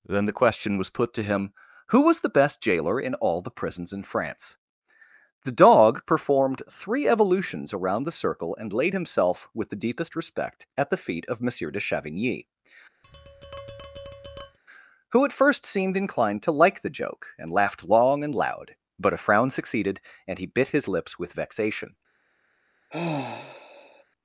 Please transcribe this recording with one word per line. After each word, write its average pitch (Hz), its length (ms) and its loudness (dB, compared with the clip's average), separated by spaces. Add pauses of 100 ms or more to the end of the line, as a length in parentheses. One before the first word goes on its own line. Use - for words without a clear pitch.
Then 101 200 0
the 104 80 -2
question 107 440 2
was 92 120 -2
put - 240 -2
to 110 100 -4
him 101 300 -2 (340)
who 247 140 6
was 320 200 4
the - 80 0
best - 320 2
jailer 90 380 0
in 127 160 -4
all 90 260 0
the 90 100 -10
prisons 85 400 -8
in 98 120 -10
France. - 520 -6 (880)
The 131 80 -6
dog 139 540 6
performed 135 640 0
three 269 380 -4
evolutions 190 680 0
around 92 300 -2
the 85 80 -4
circle 85 460 -4
and 110 140 -8
laid 147 220 0
himself, 110 640 0
with 107 140 -6
the 107 80 -10
deepest 120 400 -6
respect, - 500 -8 (100)
at 143 140 -2
the 185 60 0
feet 82 320 -8
of 113 120 -6
Monsieur 117 300 -4
de 98 80 -8
Chavigny, 85 680 -6 (2750)
who 262 160 4
at - 60 -4
first - 340 2
seemed 190 320 -2
inclined 113 460 0
to 165 80 0
like 170 300 4
the - 80 -4
joke - 380 -8 (100)
and 82 140 -10
laughed 101 320 0
long 123 400 4
and 147 100 -4
loud, 73 420 -4 (240)
but 92 140 2
a 85 40 -4
frown 110 320 4
succeeded, 98 500 -2 (260)
and 92 120 -6
he 92 80 -6
bit - 240 0
his 143 180 0
lips 87 320 -4
with 87 140 -8
vexation. - 640 -6 (2250)